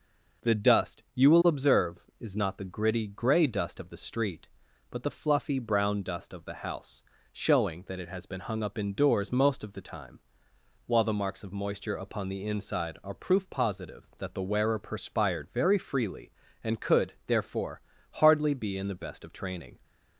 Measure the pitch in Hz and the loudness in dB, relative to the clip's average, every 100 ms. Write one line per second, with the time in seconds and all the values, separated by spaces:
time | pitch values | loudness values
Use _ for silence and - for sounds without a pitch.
0 | _ _ _ _ 117 110 117 110 - - | _ _ _ _ 0 4 6 4 2 -12
1 | _ - 135 170 175 147 139 113 87 87 | _ 4 6 8 6 4 4 4 2 -6
2 | _ _ 110 95 98 - 98 95 110 113 | _ _ -6 -2 -2 -2 -8 0 0 0
3 | 107 101 117 165 151 101 87 - 87 - | -4 -2 2 4 2 0 -4 -6 -12 -12
4 | - 117 107 82 - _ _ _ _ 123 | -8 -2 -2 -4 -14 _ _ _ _ -6
5 | 143 - 151 143 - 135 110 101 101 101 | -6 -4 0 0 0 -4 0 0 2 0
6 | 92 87 - 87 82 85 95 73 - - | -2 -6 -8 -12 -10 -8 -6 -8 -10 -18
7 | _ _ _ - - 143 98 82 - 92 | _ _ _ -6 2 2 2 -4 -8 -8
8 | 87 92 - 92 - 110 107 - 101 101 | -6 -8 -8 -8 -4 -4 -4 -2 -4 2
9 | 143 110 101 123 143 135 107 98 - 78 | 4 4 2 2 2 0 -10 -12 -12 -12
10 | 65 - _ _ _ _ _ _ - 117 | -14 -18 _ _ _ _ _ _ 0 2
11 | 110 104 98 - 98 101 101 101 - 90 | 2 0 -4 -6 -8 -6 -4 -4 -6 -6
12 | 98 104 95 98 104 107 - 95 82 80 | -6 -6 -4 -4 -2 -4 -4 -4 -4 -8
13 | 98 98 - 190 - - 117 95 85 62 | -12 -12 0 0 0 -2 -2 -2 -10 -12
14 | _ _ 92 - 95 104 110 110 - 107 | _ _ -6 -4 0 0 2 -2 -4 -6
15 | - 113 101 85 76 120 165 202 - 139 | -4 0 0 0 -4 -2 0 0 0 -2
16 | 107 67 58 _ _ _ 113 110 - 147 | -2 -6 -14 _ _ _ -4 -4 2 2
17 | 92 - - 117 - 113 90 71 _ _ | 2 -8 0 0 0 -6 -6 -10 _ _
18 | _ - 156 156 151 139 110 95 98 90 | _ 4 6 6 2 -2 -2 -2 -4 -4
19 | 80 - 80 - 95 92 67 - _ _ | -8 -10 -14 -8 -6 -6 -10 -18 _ _
20 | _ | _